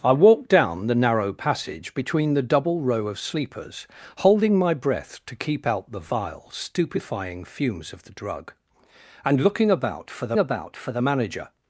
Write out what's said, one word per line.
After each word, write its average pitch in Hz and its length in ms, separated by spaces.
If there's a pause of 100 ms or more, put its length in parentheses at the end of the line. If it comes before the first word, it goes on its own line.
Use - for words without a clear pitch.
I 127 100
walked 190 360
down 104 380
the 120 80
narrow 113 360
passage - 600
between 151 400
the 143 80
double 147 400
row 117 260
of 101 120
sleepers, - 680 (320)
holding 208 400
my 175 160
breath 123 540
to - 80
keep 147 320
out 107 240
the 101 80
vile, 85 500
stupefying 95 960
fumes 101 480
of - 100
the 90 100
drug, 92 380 (720)
and 143 180
looking 202 280
about 123 400
for - 160
the 113 120
about 123 380
for - 160
the 120 120
manager. 123 480 (200)